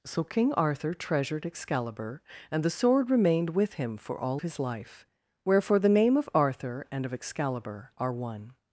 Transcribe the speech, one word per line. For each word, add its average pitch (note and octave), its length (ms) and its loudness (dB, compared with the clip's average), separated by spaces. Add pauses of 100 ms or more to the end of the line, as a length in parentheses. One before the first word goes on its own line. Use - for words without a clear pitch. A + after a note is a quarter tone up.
So - 200 -4
King A#3 300 0
Arthur D3+ 420 -2
treasured D3+ 500 -2
Excalibur A#2 760 -6 (260)
and D#3 140 -2
the E3 80 2
sword B3 400 2
remained E3+ 400 4
with G3 220 0
him A2+ 240 -6
for - 220 -8
all C3 220 -2
his E3+ 180 -6
life, A#2+ 480 -8 (380)
wherefore G3 340 4
the G3+ 100 4
name G#3+ 260 6
of C#4+ 200 0
Arthur C3+ 560 0
and C3+ 160 -4
of A#2+ 60 -6
Excalibur B2 840 -6
are B2+ 160 -4
one. A#2 400 -8 (200)